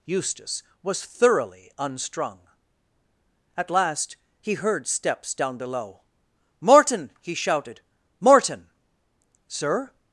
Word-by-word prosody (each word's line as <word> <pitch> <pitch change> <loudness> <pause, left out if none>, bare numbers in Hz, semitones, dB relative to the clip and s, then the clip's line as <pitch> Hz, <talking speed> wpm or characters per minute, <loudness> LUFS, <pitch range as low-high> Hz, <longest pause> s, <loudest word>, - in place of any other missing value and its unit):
Eustace 185 +2 -4 0.2
was 190 0 -4
thoroughly 95 - +1
unstrung. 130 -9 -7 1.1
At 180 0 -5
last 170 -4 0 0.2
he 210 -2 -3
heard 195 - -3
steps - - -2
down 130 -2 -4
below. 125 -6 -9 0.6
"Morton!" 250 - +6
he 170 - -8
shouted; - - -2 0.4
"Morton!" 245 - +6 0.8
"Sir?" - - -3
170 Hz, 95 wpm, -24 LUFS, 125-205 Hz, 1.1 s, Morton